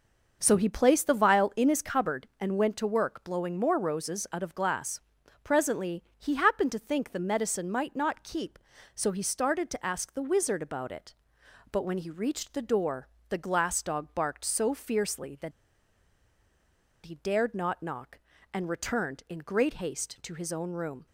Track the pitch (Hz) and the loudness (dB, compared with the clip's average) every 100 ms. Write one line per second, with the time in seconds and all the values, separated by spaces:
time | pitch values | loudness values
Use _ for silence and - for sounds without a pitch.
0 | _ _ _ _ - 202 208 - 247 311 | _ _ _ _ 4 4 4 6 6 6
1 | - 240 202 196 202 - 262 302 - 269 | 2 4 6 8 6 4 4 4 2 0
2 | 190 135 - _ 196 190 214 214 220 220 | 0 -4 -8 _ -2 2 2 2 0 2
3 | 175 - - 180 175 175 254 339 175 151 | 0 -2 -6 -4 -2 0 2 2 0 -2
4 | 156 196 - 170 175 - 190 127 - - | -4 -6 -6 -6 -6 -2 0 0 -4 -10
5 | _ _ _ _ - 294 302 175 185 170 | _ _ _ _ 2 2 4 -2 -4 -6
6 | _ _ - 269 381 - 294 214 - 294 | _ _ -4 4 4 4 0 -2 -2 -2
7 | - 185 185 220 220 - 175 226 - 262 | -2 -4 0 0 0 -4 -4 -4 -4 -2
8 | 294 - - 330 214 - _ - - - | -4 -4 -10 -8 -8 -12 _ -20 -20 -2
9 | 214 190 196 - 262 320 330 - 185 180 | -2 0 -4 -2 0 0 -2 -4 -4 -6
10 | - - 269 392 349 180 156 139 127 85 | -6 -6 2 2 2 -2 -4 -6 -6 -10
11 | - _ _ _ - - - 196 180 185 | -14 _ _ _ -20 -20 -4 -4 -2 -4
12 | 165 160 233 - - 285 226 220 170 131 | -6 -4 -4 -4 -6 -8 2 2 2 -2
13 | - _ _ 190 185 180 175 - - 151 | -8 _ _ -6 0 2 2 -2 -2 -4
14 | 151 - 151 - - - 220 277 - 214 | -4 -2 -2 -2 -4 0 0 -2 -2 0
15 | 202 - 139 143 160 - _ _ _ _ | 0 -4 -10 -10 -12 -12 _ _ _ _
16 | _ _ _ _ _ _ _ _ _ _ | _ _ _ _ _ _ _ _ _ _
17 | 165 165 196 208 233 202 175 - 165 127 | -16 -6 0 2 2 0 -2 -2 -6 -8
18 | 127 - _ _ _ 196 170 170 - 240 | -10 -20 _ _ _ -6 -2 -4 -2 -2
19 | 160 135 _ 170 - 196 285 - 170 143 | -2 -6 _ -12 -2 2 2 0 -6 -6
20 | - - - 160 170 160 175 175 160 131 | -10 -10 -12 -8 -6 -4 -4 -4 -6 -8
21 | - | -14